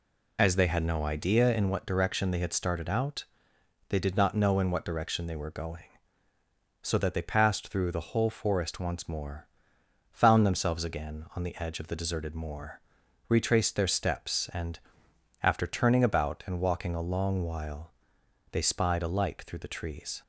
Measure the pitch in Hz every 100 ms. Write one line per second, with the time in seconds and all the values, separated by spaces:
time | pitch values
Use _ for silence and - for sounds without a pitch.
0 | _ _ _ - 101 90 90 82 82 80
1 | 76 76 87 113 123 107 98 95 - 95
2 | 92 - 95 87 87 - 92 85 80 101
3 | 143 - - _ _ _ _ _ _ 98
4 | 95 98 98 104 101 98 92 87 - 80
5 | 78 - 82 80 76 78 80 85 - _
6 | _ _ _ _ _ _ _ _ - 104
7 | 92 92 - 110 107 101 - 98 90 85
8 | - 113 110 - 107 95 80 - 87 87
9 | - 78 73 73 - _ _ _ _ _
10 | _ - 113 113 104 87 90 82 82 78
11 | 78 78 78 - 87 - 82 82 82 82
12 | 80 82 76 80 80 73 73 - _ _
13 | _ _ _ 117 - 113 - - 95 -
14 | 92 73 - - - 90 85 80 - _
15 | _ _ _ _ 92 - 87 - 120 127
16 | 120 80 73 76 - 90 92 87 90 85
17 | 87 92 98 95 85 80 76 73 80 _
18 | _ _ _ _ _ 90 - - 90 85
19 | 85 95 92 - - 82 73 - 82 71
20 | - -